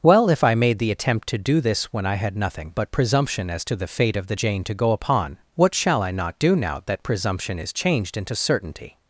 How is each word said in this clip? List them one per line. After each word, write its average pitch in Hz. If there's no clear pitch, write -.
Well, 202
if 151
I 117
made 117
the 113
attempt 110
to 120
do 139
this 110
when 98
I 98
had 98
nothing 90
but 110
presumption 127
as 85
to 127
the 92
fate 110
of 98
the 104
Jane 101
to 110
go 113
upon, 101
what 180
shall 135
I 92
not 90
do 170
now 90
that -
presumption 95
is -
changed 123
into 101
certainty?" -